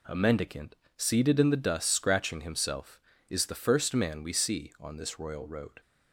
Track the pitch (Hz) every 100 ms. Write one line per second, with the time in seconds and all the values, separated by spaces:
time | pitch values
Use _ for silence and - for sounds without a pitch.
0 | - 90 104 117 87 80 73 - _ -
1 | - 113 131 147 147 139 135 82 - -
2 | - 95 - 82 80 80 - 69 - -
3 | _ _ _ 90 - - - 139 - 127
4 | 87 78 78 - - 92 - _ 73 76
5 | 78 - 78 76 76 78 71 - _ _
6 | _